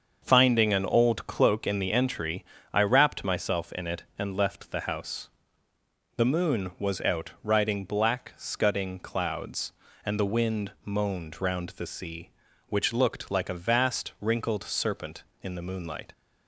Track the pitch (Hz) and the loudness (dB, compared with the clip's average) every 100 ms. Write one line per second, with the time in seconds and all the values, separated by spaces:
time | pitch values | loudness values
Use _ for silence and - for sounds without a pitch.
0 | _ _ - 127 127 113 110 98 95 117 | _ _ 4 6 6 4 4 2 2 4
1 | 120 110 - - 127 107 107 101 95 110 | 4 2 -6 2 2 4 -2 -2 0 0
2 | 127 - 80 87 - - _ 104 101 127 | 0 -2 -6 -6 -10 -20 _ 0 4 6
3 | 147 - 98 90 - 87 - - 87 87 | 4 2 -2 0 0 -2 -2 -6 -4 -6
4 | - - 101 95 98 - - 85 - 80 | -8 -6 -4 0 0 -2 -8 -6 -4 -6
5 | - - - _ _ _ _ _ _ _ | -6 -10 -12 _ _ _ _ _ _ _
6 | _ - 117 156 180 117 92 - 101 98 | _ 0 2 2 2 0 -2 -2 -2 0
7 | 101 85 - - 107 107 107 101 92 104 | 0 -2 -6 -10 2 2 4 0 -2 0
8 | 110 123 - - - - 104 98 95 92 | 2 0 -8 -14 -10 2 2 2 -4 -6
9 | - 95 87 80 82 - - _ - - | -6 -2 -2 -4 -6 -8 -8 _ -20 -8
10 | - 107 101 113 117 110 101 - - 101 | -4 0 2 2 0 -2 -4 -8 -4 -2
11 | 104 92 80 - 92 90 87 - 87 - | 0 -2 -6 -4 -2 -2 -4 -8 -10 -8
12 | 85 82 82 _ _ _ _ 104 - 117 | -8 -10 -14 _ _ _ _ -2 0 2
13 | 127 - - 95 90 90 90 120 127 - | 2 2 -2 -2 0 -4 2 4 2 -2
14 | - _ 107 117 117 107 - - 110 98 | -10 _ -2 0 0 -4 -4 -2 -2 -2
15 | 78 - - _ 95 90 87 95 82 78 | -8 -12 -20 _ -6 -6 -4 -6 -6 -8
16 | - _ _ _ | -12 _ _ _